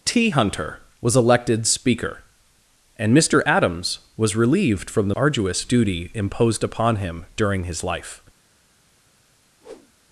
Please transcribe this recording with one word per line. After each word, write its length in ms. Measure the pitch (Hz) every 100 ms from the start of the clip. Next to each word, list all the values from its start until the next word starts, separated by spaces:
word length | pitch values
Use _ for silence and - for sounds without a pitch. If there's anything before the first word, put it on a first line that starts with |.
T. 280 | - 233 226
Hunter, 520 | 147 101 - 78 - - _
was 140 | 117
elected 520 | 127 120 120 120 110 110
Speaker, 560 | - 127 117 - - - _ _ _ _ _ _ -
and 180 | 104
Mister 280 | 135 - 151 -
Adams 540 | 175 113 85 90 - _ -
was 180 | 110
relieved 560 | 107 117 180 165 95 -
from 180 | - 98
the 80 |
arduous 500 | 101 143 127 95 87
duty 460 | - 123 104 87 87
imposed 500 | 113 98 - 117 107
upon 320 | 104 - 113 107
him 300 | 95 85 85 -
during 280 | 104 98
his 200 | 90 78
life. 400 | 92 85 - - - _ _ _ _ _ _ _ _ _ _ _ _ _ 453 - _ _ _